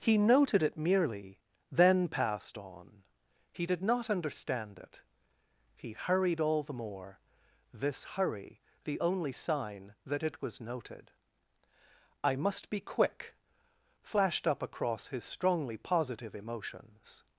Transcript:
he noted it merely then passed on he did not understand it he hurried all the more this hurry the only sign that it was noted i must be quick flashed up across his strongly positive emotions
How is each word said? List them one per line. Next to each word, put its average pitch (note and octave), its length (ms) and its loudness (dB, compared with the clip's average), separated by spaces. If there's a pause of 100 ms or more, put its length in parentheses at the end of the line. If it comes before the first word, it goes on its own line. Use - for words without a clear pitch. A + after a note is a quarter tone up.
he A3 160 4
noted A3+ 460 6
it D3+ 120 0
merely C#3 640 0 (340)
then F3+ 360 6
passed A2+ 500 -2
on F#2+ 480 -14 (480)
he E3+ 140 -2
did F3 180 -2
not A#3 300 0
understand C3+ 680 -2
it - 240 -18 (760)
he A2 180 -10
hurried F3+ 460 0
all D#3 240 2
the C#3 100 -8
more G2 460 -8 (540)
this C3+ 320 -4
hurry A2+ 560 -4 (240)
the D3 160 -2
only F3 340 2
sign G#2 640 -4 (100)
that C#3+ 180 -2
it D#3 180 -2
was A#2+ 180 -4
noted A2+ 520 -8 (1120)
i C3+ 100 4
must E3+ 340 -2
be G#3 120 -2
quick - 540 0 (680)
flashed F#3+ 460 2
up C#3+ 120 0
across A#2 460 -2
his B2+ 160 -6
strongly D#3+ 540 0
positive B2+ 580 -2
emotions G#2+ 880 -10 (160)